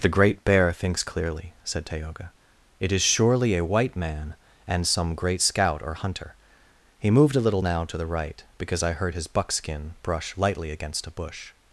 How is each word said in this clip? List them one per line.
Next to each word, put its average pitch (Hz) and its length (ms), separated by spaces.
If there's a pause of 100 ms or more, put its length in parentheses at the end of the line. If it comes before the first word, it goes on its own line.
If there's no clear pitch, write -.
"The 98 80
Great 98 340
Bear 92 300
thinks 90 300
clearly," 85 500 (100)
said 80 220
Tayoga. 80 460 (480)
"It 92 120
is 95 120
surely 120 500
a 85 120
white 110 300
man 76 400 (300)
and 87 220
some 85 260
great 90 300
scout 87 400
or 80 100
hunter. - 460 (600)
He 104 140
moved 139 240
a 131 60
little 101 220
now 85 260
to - 100
the 82 100
right, 80 380 (140)
because 85 240
I 85 100
heard 87 220
his 85 140
buckskin 78 760
brush 82 340
lightly 92 360
against 76 340
a 80 60
bush. - 400 (220)